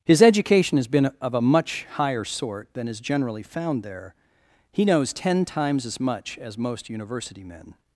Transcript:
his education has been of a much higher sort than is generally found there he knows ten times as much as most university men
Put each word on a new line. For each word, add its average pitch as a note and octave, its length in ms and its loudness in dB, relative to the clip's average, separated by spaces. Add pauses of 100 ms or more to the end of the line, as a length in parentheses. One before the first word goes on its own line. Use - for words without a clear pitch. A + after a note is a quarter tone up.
his D#3+ 180 8
education G3+ 560 6
has B2 100 0
been C#3 240 2 (100)
of B2 120 -4
a B2 80 0
much D3 500 2
higher C3+ 320 -4
sort G#2 500 -8
than A#2 140 -8
is A2 120 -8
generally A#2+ 440 -4
found D#3+ 400 -6
there F#2 320 -14 (560)
he G#3 140 2
knows D#3+ 280 2
ten F3+ 320 0
times C#3+ 400 -2
as A2+ 140 -10
much B2 380 -6
as A2 200 -14
most A#2+ 320 -8
university A2 540 -10
men E2+ 320 -18 (200)